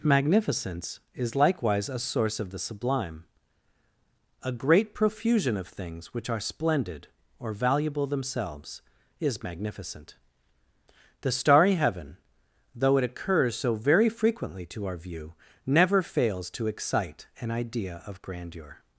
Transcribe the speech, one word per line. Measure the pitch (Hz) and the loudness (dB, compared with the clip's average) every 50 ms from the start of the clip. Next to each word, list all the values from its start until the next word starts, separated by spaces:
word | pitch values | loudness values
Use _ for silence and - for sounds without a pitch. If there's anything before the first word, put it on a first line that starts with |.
| - | 4
Magnificence | 151 143 139 139 147 180 220 214 - - - - 95 85 85 - - - - _ _ _ | 4 4 4 4 4 4 4 4 2 -2 -2 -4 -6 -6 -6 -8 -10 -12 -14 _ _ _
is | - 123 117 - | -4 -4 -2 4
likewise | 139 143 170 185 - - 110 101 101 101 | 4 4 4 4 2 2 2 2 2 0
a | - 131 120 | -2 -6 -6
source | - - - 131 110 107 - - | -6 -2 0 0 0 0 0 -4
of | 107 92 | -6 -6
the | 92 | -6
sublime. | 92 - - 110 101 120 123 135 131 98 85 80 80 82 _ _ _ _ _ _ _ _ _ _ _ _ _ _ _ _ _ _ _ _ _ _ _ | -10 -8 -8 -8 -4 -2 -2 -2 -2 -2 -6 -8 -12 -16 _ _ _ _ _ _ _ _ _ _ _ _ _ _ _ _ _ _ _ _ _ _ _
A | - 131 | -6 -6
great | 127 113 - 139 160 190 226 - _ | -6 -2 4 6 6 6 6 0 _
profusion | - 214 208 214 - - 226 240 220 156 131 107 | 0 0 0 0 0 2 2 4 4 4 2 0
of | 95 87 | 0 -2
things, | - - - 95 85 82 82 - - | -6 -8 -8 -8 -8 -8 -10 -12 -8
which | - 120 - | -8 -8 -4
are | - 117 107 | -4 -4 -4
splendid | - - - _ 160 165 156 147 110 92 80 73 - _ _ _ _ _ _ _ | -4 -8 -8 _ 0 0 2 2 0 -2 -6 -10 -14 _ _ _ _ _ _ _
or | 127 113 | -6 -6
valuable | 107 101 123 123 139 147 151 151 139 147 143 | -4 0 0 2 2 2 0 -2 -2 -2 -2
themselves, | 135 143 135 127 - - 127 104 85 73 73 - - - - _ _ _ _ _ _ _ _ | -2 -2 -4 -4 -4 -4 -4 -4 -4 -6 -10 -12 -16 -18 -18 _ _ _ _ _ _ _ _
is | 165 143 117 107 - | -2 -2 -2 -2 -6
magnificent. | 92 85 85 104 107 - - 92 - - 78 76 - - _ _ _ _ _ _ _ _ _ _ _ _ _ _ _ _ _ _ _ _ _ | -8 -6 -4 -6 -6 -6 -8 -12 -12 -12 -14 -16 -20 -20 _ _ _ _ _ _ _ _ _ _ _ _ _ _ _ _ _ _ _ _ _
The | - 135 | -4 -4
starry | 123 - - 156 143 151 175 202 196 | -4 0 6 6 8 8 8 6 4
heaven, | 165 156 123 92 90 78 71 87 _ _ _ _ _ _ _ _ _ _ _ _ | 4 2 2 0 -2 -10 -12 -16 _ _ _ _ _ _ _ _ _ _ _ _
though | 117 127 135 139 | 0 2 4 4
it | 135 127 | 4 2
occurs | 120 - - - - 190 165 131 120 110 | 0 -4 -8 -4 0 2 2 2 0 0
so | - - 123 113 | 0 0 0 0
very | 107 110 135 156 190 226 233 | 0 2 4 4 6 4 2
frequently | 226 - - 226 233 - - 85 82 95 90 - | 2 2 0 0 2 0 -8 -8 -6 -8 -10 -8
to | - 110 101 | -8 -6 -4
our | 95 92 | -4 -4
view | 85 82 92 85 80 76 80 - _ - _ _ _ _ | -6 -6 -8 -8 -8 -8 -12 -16 _ -20 _ _ _ _
never | 131 135 156 180 180 202 190 | 2 4 4 4 6 4 0
fails | 170 - - 147 127 110 98 90 87 - | 0 0 0 2 2 2 0 -2 -6 -8
to | - - 113 | -6 -4 -2
excite | 110 104 - - - - 113 95 80 76 - - _ _ - | -2 -2 -4 -6 -2 0 0 0 -2 -10 -16 -20 _ _ -8
an | 120 113 | -6 -4
idea | 113 117 120 117 113 120 98 92 85 85 - | -4 -4 -4 -4 -4 -4 -4 -4 -8 -10 -10
of | - 98 - | -12 -12 -10
grandeur. | - - 92 87 87 85 82 85 76 73 71 - _ _ _ | -10 -10 -8 -8 -8 -10 -10 -12 -14 -14 -18 -20 _ _ _